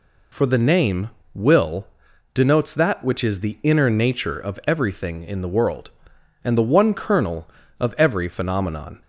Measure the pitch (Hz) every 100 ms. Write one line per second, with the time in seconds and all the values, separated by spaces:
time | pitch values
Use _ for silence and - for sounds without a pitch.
0 | _ _ _ - 135 123 120 180 123 90
1 | 107 - _ - 110 160 82 87 - _
2 | _ _ _ - 131 156 147 147 175 -
3 | 127 - 113 98 107 - 151 156 131 110
4 | 120 123 85 71 101 98 - 165 113 95
5 | 87 85 85 95 90 101 110 73 - _
6 | - _ _ _ 127 117 113 170 220 202
7 | - 196 95 82 - - _ _ 123 -
8 | 156 101 87 - 90 92 92 78 73 -